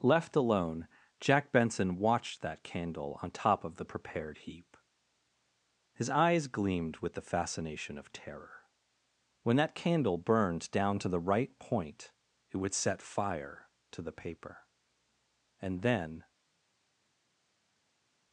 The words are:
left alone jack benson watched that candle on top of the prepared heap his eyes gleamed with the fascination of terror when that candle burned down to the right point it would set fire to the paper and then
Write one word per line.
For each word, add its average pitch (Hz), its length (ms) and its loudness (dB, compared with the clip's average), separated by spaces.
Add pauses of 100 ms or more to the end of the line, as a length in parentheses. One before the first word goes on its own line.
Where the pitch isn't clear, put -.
left 156 320 4
alone 92 520 2 (320)
jack 139 320 4
benson 104 440 4
watched 110 460 0
that 80 220 -8
candle 80 580 -6
on 90 80 -6
top - 340 2
of - 120 -8
the 87 100 -8
prepared - 540 -10
heap - 360 -16 (1160)
his 120 160 -4
eyes 160 380 4
gleamed 92 500 0
with 87 160 -4
the 95 80 -6
fascination 80 800 -4
of - 120 -18
terror - 520 -14 (800)
when 117 140 4
that 156 180 0
candle 143 420 2
burned 90 540 2
down 98 280 2
to 101 100 -2
the 90 100 0
right 98 400 0
point - 540 -6 (360)
it - 80 -6
would 95 160 -2
set - 280 -2
fire 80 680 -6 (220)
to - 100 -12
the 80 100 -8
paper - 560 -14 (920)
and 92 220 -4
then 87 420 -2 (2000)